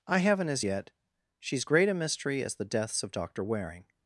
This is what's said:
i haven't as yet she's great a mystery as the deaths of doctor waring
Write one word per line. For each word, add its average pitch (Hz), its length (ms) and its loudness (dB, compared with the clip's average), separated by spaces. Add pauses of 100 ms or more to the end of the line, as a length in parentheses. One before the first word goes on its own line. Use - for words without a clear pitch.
i 175 100 2
haven't 185 320 4
as 127 160 0
yet 98 280 -2 (480)
she's - 260 -4
great 175 260 4
a 202 40 0
mystery 147 500 -2
as 110 120 -4
the 104 100 -4
deaths 110 380 -2
of 104 80 -8
doctor 90 320 -4
waring 95 440 -4 (180)